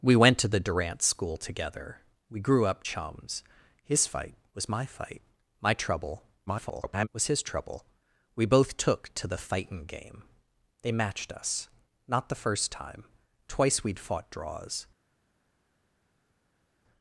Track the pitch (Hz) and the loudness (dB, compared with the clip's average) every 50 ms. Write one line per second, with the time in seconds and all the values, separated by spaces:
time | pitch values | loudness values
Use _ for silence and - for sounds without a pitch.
0 | - 127 123 113 117 127 127 - - 107 107 101 87 - 85 90 87 85 85 - | 8 8 10 12 10 10 10 6 2 2 2 2 2 2 0 0 0 0 -2 0
1 | - - - - 98 85 80 80 - - 92 - 80 76 - - - - - - | 0 0 0 0 -4 -4 -4 -6 -8 -10 -6 -4 -6 -6 -6 -10 -12 -12 -14 -16
2 | _ _ _ _ _ _ 117 107 101 127 135 127 110 95 95 - - - - 90 | _ _ _ _ _ _ -10 -4 2 4 4 6 6 2 0 -2 -6 -8 -6 -6
3 | 80 76 - - - - - - _ - - - _ _ _ _ _ - 143 147 | -8 -8 -12 -14 -12 -10 -10 -12 _ -16 -20 -20 _ _ _ _ _ 0 2 2
4 | - - - 69 76 - - _ _ _ _ 101 101 - 104 113 135 - - - | 2 0 -2 -6 -8 -8 -14 _ _ _ _ -6 -4 -2 -2 -4 -4 -8 -8 -12
5 | - - - - _ _ _ _ _ _ _ _ - 104 110 - - - 90 80 | -12 -12 -12 -18 _ _ _ _ _ _ _ _ 0 0 0 0 0 -2 -2 -2
6 | - 73 76 - - _ _ _ _ 95 98 - - - - - - - - 104 | -2 -6 -8 -8 -12 _ _ _ _ -6 -6 -6 -6 -8 -8 -8 -8 -6 -2 -2
7 | 110 - - 113 - - 147 - - - - - - - - - - _ _ _ | -2 -2 -2 -4 -2 0 0 -2 -2 -4 -6 -6 -6 -6 -12 -12 -12 _ _ _
8 | _ _ _ _ _ _ _ - 113 101 127 135 135 - - - - - 107 - | _ _ _ _ _ _ _ 0 4 6 8 6 6 4 0 -2 0 0 0 0
9 | - - _ - - 90 101 - - - 98 98 90 - 95 85 76 - - - | -4 -12 _ -8 -6 -4 -6 -6 -4 -2 -2 -4 -2 -4 -10 -10 -10 -12 -12 -14
10 | - - - - - _ _ _ _ _ _ _ _ _ _ _ - 120 113 113 | -14 -16 -20 -20 -20 _ _ _ _ _ _ _ _ _ _ _ -4 -2 0 0
11 | 107 104 - - - - - - - - - - - - _ _ _ _ _ _ | 0 -2 -2 -6 -10 -10 -12 -10 -6 -6 -6 -6 -8 -12 _ _ _ _ _ _
12 | _ - 123 127 - _ 120 - - 110 104 - - - - - 69 67 - - | _ -2 -2 -2 -2 _ -8 -2 -2 -2 0 0 -2 -6 -6 -10 -12 -12 -14 -18
13 | - _ _ _ _ _ _ _ _ - - - 135 - - - - 110 95 - | -20 _ _ _ _ _ _ _ _ -8 0 2 2 2 2 0 -2 -4 -4 -4
14 | - - 90 82 - _ - - 80 78 80 80 87 90 - - - _ _ _ | -6 -6 -6 -6 -6 _ -12 -10 -8 -8 -8 -10 -10 -10 -10 -12 -12 _ _ _
15 | _ _ _ _ _ _ _ _ _ _ _ _ _ _ _ _ _ _ _ _ | _ _ _ _ _ _ _ _ _ _ _ _ _ _ _ _ _ _ _ _
16 | _ _ _ _ _ _ _ _ _ _ _ _ _ _ _ _ _ _ _ _ | _ _ _ _ _ _ _ _ _ _ _ _ _ _ _ _ _ _ _ _